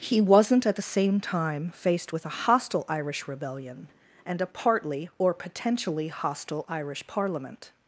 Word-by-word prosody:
He 235 Hz, -3 st, +2 dB
wasn't 215 Hz, +5 st, +7 dB
at 205 Hz, -1 st, +2 dB
the -, -, -4 dB
same 195 Hz, 0 st, +2 dB
time 165 Hz, -4 st, -2 dB
faced 175 Hz, -2 st, -1 dB
with 160 Hz, 0 st, -5 dB
a 155 Hz, -, -6 dB
hostile 245 Hz, +2 st, +3 dB
Irish 145 Hz, -2 st, -4 dB
rebellion 135 Hz, -2 st, -10 dB, 0.4 s
and 180 Hz, 0 st, -4 dB
a -, -, 0 dB
partly 175 Hz, -, -1 dB
or 185 Hz, -1 st, +4 dB
potentially 175 Hz, -3 st, -3 dB
hostile 150 Hz, 0 st, -5 dB
Irish 145 Hz, -3 st, -6 dB
Parliament. 180 Hz, -10 st, -5 dB
175 Hz, 150 wpm, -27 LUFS, 150-200 Hz, 0.4 s, wasn't